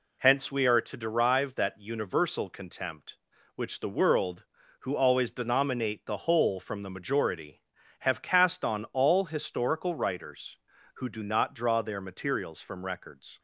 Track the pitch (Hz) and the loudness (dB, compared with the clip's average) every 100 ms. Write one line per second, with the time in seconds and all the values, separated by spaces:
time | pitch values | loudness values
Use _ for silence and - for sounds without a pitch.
0 | _ _ 131 139 - 139 131 120 - 123 | _ _ 4 4 0 0 4 4 2 -6
1 | 113 113 120 131 139 123 101 - 101 113 | -2 2 2 2 -2 -2 -2 -2 -6 -4
2 | 98 143 170 - 98 - 92 - 90 78 | 0 0 0 -2 -4 -8 -12 -8 -8 -8
3 | - - _ _ _ - 117 - 104 110 | -16 -20 _ _ _ -6 -4 -4 -4 2
4 | 180 123 92 90 _ _ _ _ 131 135 | 4 4 2 -4 _ _ _ _ -4 2
5 | 131 127 123 - 117 123 139 123 110 104 | 4 4 0 -2 0 2 2 0 -2 -4
6 | - 101 - 170 120 95 - 104 98 92 | -6 -4 2 4 4 0 -6 -8 -6 -8
7 | 87 139 120 85 76 - _ _ _ _ | 0 2 2 -2 -10 -18 _ _ _ _
8 | 131 131 - 180 180 - 127 107 107 131 | -2 -2 2 4 4 2 -2 -2 -2 2
9 | 135 185 175 151 - - 123 156 180 156 | 4 4 0 -6 -4 -2 0 0 -2 -2
10 | 104 90 78 73 - - _ _ - - | -2 -2 -10 -14 -18 -18 _ _ -20 -8
11 | 123 110 104 110 127 - 120 113 107 101 | -6 -4 0 0 0 0 0 0 0 -6
12 | 95 - 143 123 87 78 - 92 92 90 | -6 -6 -4 -2 -4 -10 -10 -8 -6 -6
13 | 80 69 - - | -10 -18 -20 -20